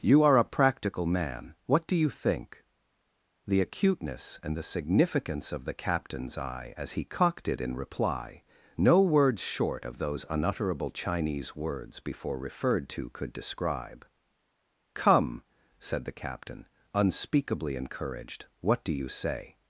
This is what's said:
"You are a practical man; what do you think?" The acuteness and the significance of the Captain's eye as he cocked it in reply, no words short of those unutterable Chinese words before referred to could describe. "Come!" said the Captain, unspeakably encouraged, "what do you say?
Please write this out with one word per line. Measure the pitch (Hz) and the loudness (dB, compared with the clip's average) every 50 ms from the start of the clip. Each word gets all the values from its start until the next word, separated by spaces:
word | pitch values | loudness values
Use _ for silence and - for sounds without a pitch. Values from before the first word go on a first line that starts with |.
| - | 6
"You | 92 131 151 151 | 8 6 8 8
are | 147 135 | 8 6
a | 123 110 | 6 4
practical | - - - 139 135 - - - 101 - 92 87 | 2 2 4 4 4 4 2 -4 -4 -2 0 0
man; | 82 87 90 82 69 60 60 58 67 - _ _ | 2 2 2 0 -2 -4 -8 -10 -14 -18 _ _
what | - 131 165 - | 2 2 2 2
do | - 185 | 0 2
you | 170 156 139 | 2 2 2
think?" | - - - 113 85 65 57 _ - - _ _ _ _ _ _ _ _ _ _ _ _ _ _ _ _ _ | 0 0 0 0 0 0 -4 _ -18 -20 _ _ _ _ _ _ _ _ _ _ _ _ _ _ _ _ _
The | - 98 95 | 0 2 2
acuteness | 92 - - - - 190 185 - - 73 64 - - - - - | 2 0 -2 0 2 2 2 0 -4 -6 -6 -8 -10 -12 -12 -6
and | - 82 78 | -4 -4 -2
the | 80 80 | -2 -4
significance | - - 87 76 76 92 113 175 175 - 143 - - 78 73 - - | -4 -4 -4 0 4 4 4 4 4 2 -4 -2 -2 -6 -6 -6 -6
of | 76 71 65 | -8 -6 -6
the | 71 71 | -6 -8
Captain's | - - 92 87 82 - - - 65 64 62 - | -4 -2 -2 -2 -2 -2 -6 -8 -6 -6 -6 -6
eye | 76 67 65 64 64 62 58 - | -6 -6 -6 -8 -10 -12 -12 -8
as | - 71 - - | -8 -8 -4 -4
he | - 73 | -6 -6
cocked | _ - - 180 175 - - - - | _ 0 2 2 2 2 -2 -4 -4
it | 69 - | -2 -2
in | 62 62 62 | -2 -4 -4
reply, | 64 67 - - - 117 92 71 60 58 55 50 - _ _ _ _ _ _ _ | -6 -6 -8 -4 -2 -2 -2 -2 -4 -8 -12 -16 -20 _ _ _ _ _ _ _
no | - 87 123 160 190 | 2 4 6 6 6
words | 196 180 151 147 143 135 120 - | 4 4 4 4 4 4 2 0
short | - - - - 117 82 67 62 - | -6 -8 -2 -2 -2 -2 -2 -4 -8
of | 60 60 65 | -10 -6 -4
those | 80 73 73 69 - - | -4 -2 -2 -4 -4 -2
unutterable | 78 78 78 92 101 - 110 95 85 71 76 69 | 0 0 2 0 0 0 -2 -2 -2 -2 -4 -6
Chinese | - - - 95 87 87 80 78 73 71 65 - - | -6 -6 -4 -2 -2 0 0 -2 -2 -4 -6 -8 -8
words | 76 76 80 71 65 58 57 - - | -6 -4 -4 -4 -6 -8 -12 -14 -10
before | _ 69 64 - - - 69 64 | _ -8 -8 -6 -6 -6 -6 -4
referred | 65 65 - - - 127 117 90 69 - | -6 -8 -8 -2 0 0 0 0 -2 -4
to | - - 64 62 | -8 -8 -8 -8
could | _ - 76 64 | _ -8 -8 -8
describe. | - 62 - - - - 87 82 73 65 58 52 57 60 - _ _ _ _ _ _ _ _ _ _ _ _ _ _ _ _ _ _ | -6 -8 -10 -10 -6 -4 -2 -2 -2 -4 -6 -12 -16 -18 -20 _ _ _ _ _ _ _ _ _ _ _ _ _ _ _ _ _ _
"Come!" | - - 208 185 127 82 62 58 57 _ _ _ _ _ _ _ _ | 2 4 6 6 6 4 2 -4 -10 _ _ _ _ _ _ _ _
said | - - - 71 64 | -6 -4 -4 -4 -4
the | - - | -6 -10
Captain, | - - 67 64 57 - - 55 53 55 _ _ _ _ _ - | -8 -8 -8 -8 -8 -12 -14 -14 -14 -16 _ _ _ _ _ 2
unspeakably | 101 104 95 87 - - - - 147 139 - 107 73 78 73 67 | 4 4 4 4 2 -2 0 0 0 2 0 -4 -2 -2 -4 -2
encouraged, | 64 67 - - - 78 69 62 58 58 57 - - - _ _ _ | -4 -6 -6 -6 -6 -6 -6 -6 -8 -10 -12 -14 -16 -18 _ _ _
"what | - 95 120 - _ | 2 2 2 2 _
do | 90 | -2
you | 78 69 67 | -2 -2 -2
say? | 64 - - - 82 69 57 50 - _ _ _ | -4 -6 -4 -2 -2 -4 -4 -8 -14 _ _ _